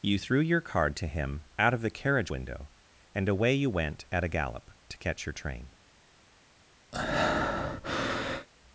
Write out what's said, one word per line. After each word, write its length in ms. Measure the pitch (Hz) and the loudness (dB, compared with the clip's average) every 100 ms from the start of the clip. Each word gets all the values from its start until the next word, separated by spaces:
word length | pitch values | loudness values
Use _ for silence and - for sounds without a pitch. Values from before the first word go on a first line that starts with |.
You 140 | 101 | 4
threw 240 | 101 - 131 | 2 4 2
your 220 | 160 170 | 4 2
card 340 | - 90 76 71 | 2 2 2 2
to 120 | 87 | -4
him 340 | 80 69 73 - - | -2 -2 -4 -8 2
out 140 | 113 | 4
of 80 | 123 | 4
the 100 | 113 | -2
carriage 420 | - 135 139 87 | -2 0 0 0
window, 400 | 67 64 - - - - - - | -4 -6 -10 -12 -18 -20 -20 -8
and 140 | 104 98 | -2 2
away 260 | 98 117 | 4 4
you 140 | 139 139 | 4 2
went 360 | 90 78 - - | 2 0 -4 -4
at 140 | 90 | -2
a 40 | 85 | 0
gallop 420 | 80 69 60 - - _ | 0 -2 -6 -14 -20 _
to 80 | - | -6
catch 280 | 90 76 | -4 -4
your 80 | - | -6
train. 360 | 71 78 62 62 - _ _ _ - - - _ _ _ - - - - - 311 302 - - 311 - - - - - - - - _ - | -6 -8 -8 -12 -18 _ _ _ -20 -20 -20 _ _ _ -20 -12 -4 -2 2 2 2 0 -2 -4 -6 -4 -4 -2 -2 -4 -6 -10 _ -20